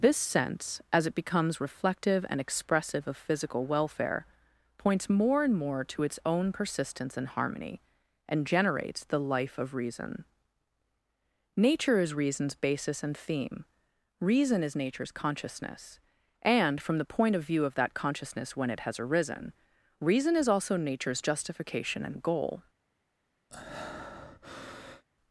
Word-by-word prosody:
This 255 +6 +7
sense, - - 0
as 170 -1 +5
it 160 - -2
becomes 165 -2 0
reflective 190 +6 +1
and - - -2
expressive 155 +2 0
of - - -4
physical 150 -6 -2
welfare, 150 +2 0 0.5
points 195 -2 +2
more 230 +8 +5
and 255 -6 +4
more 140 -6 -2
to 145 - -6
its 150 - -1
own 175 +4 +2
persistence 135 -11 -4
and 130 +1 -3
harmony, - - -4 0.5
and 150 -1 0
generates 190 +4 +2
the 150 - 0
Life 135 -2 -1
of 130 +2 -4
Reason. 120 -2 -6 1.3
Nature 255 0 +5
is 170 -5 +1
reason's 140 -1 -1
basis 145 +1 -1
and 150 -1 -3
theme; 150 -3 -5 0.6
reason 230 - +4
is 145 -2 -4
nature's 130 -3 -4
consciousness; 150 -2 -6 0.4
and, 200 -11 +5
from 165 - -1
the 150 -3 -3
point 225 -3 +4
of 175 - -1
view 160 0 +1
of 140 -2 -1
that 125 -2 +2
consciousness 140 -4 -5
when 130 -3 0
it 110 - -5
has 115 -1 -5
arisen, 155 +8 -1 0.5
reason 265 - +4
is 305 -5 +3
also 195 -2 +3
nature's 135 -5 -2
justification 150 0 -3
and - - -9
goal. - - -2
150 Hz, 135 wpm, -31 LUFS, 140-190 Hz, 1.3 s, This